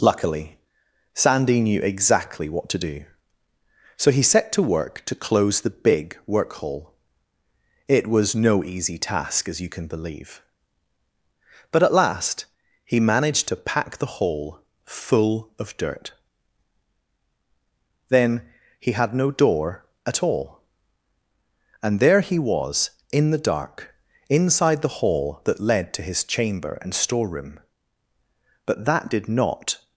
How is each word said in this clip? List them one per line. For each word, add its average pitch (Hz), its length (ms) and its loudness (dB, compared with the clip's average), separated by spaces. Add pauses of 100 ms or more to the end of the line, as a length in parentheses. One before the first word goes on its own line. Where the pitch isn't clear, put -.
Luckily, 80 540 0 (560)
Sandy 127 480 4
knew 107 180 2
exactly 95 720 0
what 82 200 -8
to 95 100 -4
do. 76 260 -6 (920)
So 143 140 4
he 135 100 2
set - 320 2
to 202 80 2
work 90 440 -2
to - 200 -8
close 101 340 2
the - 220 -6
big 85 440 2
work 101 280 -2
hole. 73 400 -10 (960)
It 127 180 4
was 110 280 2
no 110 280 4
easy 85 340 -6
task - 520 -4
as 78 100 -8
you 90 80 -6
can 85 200 -10
believe. 80 540 -12 (1300)
But 165 140 4
at - 100 4
last 107 520 0 (400)
he 120 140 2
managed 123 500 2
to - 80 -4
pack - 400 -6
the - 220 -8
hole 78 400 -4 (260)
full 110 640 -2 (100)
of - 160 -10
dirt. - 380 -8 (1900)
Then 120 360 4 (360)
he 120 140 -2
had 113 200 0
no 131 180 0
door 92 540 2 (200)
at - 180 -2
all. 85 380 -4 (1200)
And 104 160 0
there 180 220 6
he 170 180 -2
was 78 520 -2 (200)
in 151 200 2
the 156 60 0
dark, 76 560 -4 (360)
inside 160 520 2
the - 160 -4
hall 73 460 -2
that - 160 0
led 101 340 0
to - 80 -8
his 87 220 -6
chamber 98 580 -4
and 90 120 -10
storeroom. 80 680 -4 (1040)
But - 200 -4
that 156 260 0
did 107 180 -2
not 110 520 -2 (160)